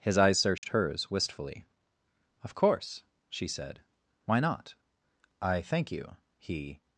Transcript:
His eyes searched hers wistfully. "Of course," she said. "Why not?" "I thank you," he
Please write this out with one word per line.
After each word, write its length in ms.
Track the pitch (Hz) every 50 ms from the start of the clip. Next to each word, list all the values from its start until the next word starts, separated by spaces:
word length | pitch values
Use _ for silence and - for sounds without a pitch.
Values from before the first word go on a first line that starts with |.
His 160 | - 110 95
eyes 220 | 101 98 98 95
searched 320 | - - 101 92 - - -
hers 420 | - 113 95 73 71 - - -
wistfully. 540 | 98 98 - - - - 73 69 - - - _ _ _ _ _ _ _ _ _ _ _ _ _ _ _
"Of 140 | - - -
course," 480 | - - 208 147 - - - - - _ _ _ _ _ _
she 200 | - - 92 82
said. 320 | - - 71 67 - - _ _ _ _ _ _ _ _ _
"Why 140 | - 110 120
not?" 360 | 143 165 - - - - - _ _ _ _ _ _ _ _ _ _ _ _ _
"I 200 | 101 92 92 90
thank 300 | 85 - 160 170 156 -
you," 240 | 92 71 - - - - _ _ _
he 420 | _ - - 87 76 71 71 69 - _ _ _